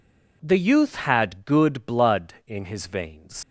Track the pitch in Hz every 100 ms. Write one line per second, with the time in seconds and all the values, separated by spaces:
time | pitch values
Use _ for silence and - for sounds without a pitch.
0 | _ _ _ _ 156 190 180 294 294 -
1 | - 120 107 92 98 147 156 131 - 120
2 | 117 101 85 - - 104 90 104 - 98
3 | 80 78 80 - -